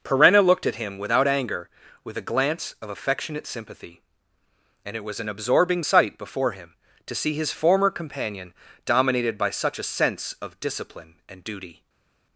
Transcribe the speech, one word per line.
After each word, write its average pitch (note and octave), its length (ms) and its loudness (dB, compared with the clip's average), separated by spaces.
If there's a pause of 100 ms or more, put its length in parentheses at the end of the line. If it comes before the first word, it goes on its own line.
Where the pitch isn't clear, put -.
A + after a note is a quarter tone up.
Perenna E3+ 400 6
looked F3+ 220 4
at A#2+ 100 0
him G2+ 220 -6
without A#2 300 2
anger, A2+ 420 -2 (340)
with A2 140 -8
a G2+ 100 -8
glance C3+ 540 -2
of G#2+ 80 -10
affectionate C#3 560 -4
sympathy; G2 560 -12 (840)
and G#2 120 -10
it A2 80 -6
was G#2 160 -6
an G#2+ 100 -4
absorbing C#3+ 540 2
sight D3+ 400 2
before B2+ 320 -2
him F#2 240 -14 (320)
to A#2+ 80 -8
see D#3 180 -4
his D3 200 -4
former G3 360 4
companion A2 640 -6 (300)
dominated B2 540 4
by G2+ 120 0
such - 300 -4
a - 40 -6
sense - 580 -2
of G2+ 180 -12
discipline E2+ 680 -8
and F#2 160 -16
duty. F#2+ 380 -10 (520)